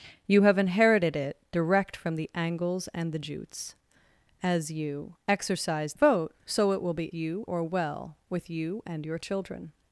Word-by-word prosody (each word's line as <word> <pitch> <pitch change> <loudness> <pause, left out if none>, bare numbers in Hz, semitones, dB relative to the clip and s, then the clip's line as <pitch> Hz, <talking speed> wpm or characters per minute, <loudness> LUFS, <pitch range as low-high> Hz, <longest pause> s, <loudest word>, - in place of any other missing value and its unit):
You 200 0 +8
have 205 -1 +8
inherited 200 -2 +5
it 140 -1 -4
direct 190 +3 +2
from 165 -1 -4
the 155 -1 -5
Angles 175 +2 -2
and 165 -1 -4
the 160 - -4
Jutes: 150 -1 -9 0.7
as 170 -3 +1
you 155 0 -7
exercise 170 -6 0
vote 265 - +4
so 205 -2 +2
it 195 - -1
will 175 -2 -1
be 165 +1 -5
you 165 +6 -5
or 175 -2 -2
well 165 -2 -4
with 175 -2 -5
you 165 +6 -5
and 160 -3 -8
your 160 +1 -5
children. 190 -4 -7
170 Hz, 165 wpm, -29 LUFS, 160-195 Hz, 0.7 s, You